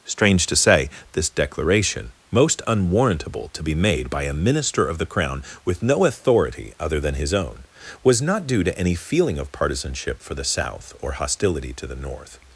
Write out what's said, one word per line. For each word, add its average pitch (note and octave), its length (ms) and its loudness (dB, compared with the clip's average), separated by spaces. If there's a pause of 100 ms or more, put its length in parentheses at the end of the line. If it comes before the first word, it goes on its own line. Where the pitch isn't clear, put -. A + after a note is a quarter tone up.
Strange G2 440 4
to - 80 -2
say, D2+ 340 6 (220)
this D2+ 180 -2
declaration, D2 800 0 (200)
most D3 340 4
unwarrantable G2 840 0
to - 120 -12
be D#2 140 -2
made D#2+ 340 0
by C#2+ 140 -4
a C#2+ 100 -4
Minister A2 540 0
of E2 100 -4
the E2 80 -2
Crown C#2 380 -4 (200)
with F2+ 200 -2
no D3+ 220 4
authority D#2 760 2
other D2+ 200 -2
than C#2+ 160 -2
his D2 180 -2
own, C#2 320 -4 (380)
was B2+ 180 6
not F3+ 260 -2
due A#2+ 160 2
to D#2+ 140 0
any F2+ 180 2
feeling C#3 420 0
of C#2 140 -8
partisanship C2 720 -4
for - 120 -12
the C2+ 120 -8
South - 540 -6
or C#2 140 -6
hostility C#2 600 -2
to - 140 -12
the B1 80 -10
North... C2+ 460 -12 (140)